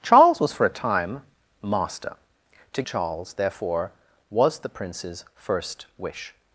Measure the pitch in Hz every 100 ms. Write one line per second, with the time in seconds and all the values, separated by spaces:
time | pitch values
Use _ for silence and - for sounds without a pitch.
0 | - 240 339 330 151 - 101 - 120 98
1 | 87 135 - _ _ _ 101 101 87 -
2 | - - _ _ _ _ _ - 131 110
3 | 85 80 92 - 98 - 92 85 92 _
4 | _ _ _ 104 143 - - - 92 87
5 | 90 87 - _ - 92 - - - -
6 | 90 - - _ _